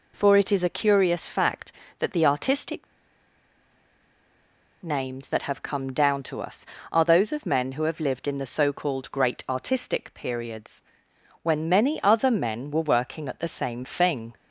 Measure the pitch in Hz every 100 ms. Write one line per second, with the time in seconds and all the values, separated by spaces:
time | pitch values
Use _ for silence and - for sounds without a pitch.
0 | _ - 202 202 196 196 175 - 214 202
1 | 185 175 - - 160 - - - - _
2 | 156 - 156 143 - 277 - 285 _ _
3 | _ _ _ _ _ _ _ _ _ _
4 | _ _ _ _ _ _ _ _ 170 143
5 | 131 131 - - - 135 - 139 135 131
6 | 143 139 135 117 92 - - - - 165
7 | 160 170 214 302 185 135 127 135 156 156
8 | 147 131 143 139 139 - 143 139 147 135
9 | 131 139 127 - - 131 - 262 - -
10 | - - 135 120 117 110 107 - _ _
11 | _ _ _ _ 165 151 160 185 254 311
12 | 196 220 262 220 120 110 143 151 151 120
13 | 123 - 143 - 165 - 131 120 127 -
14 | 180 131 113 - _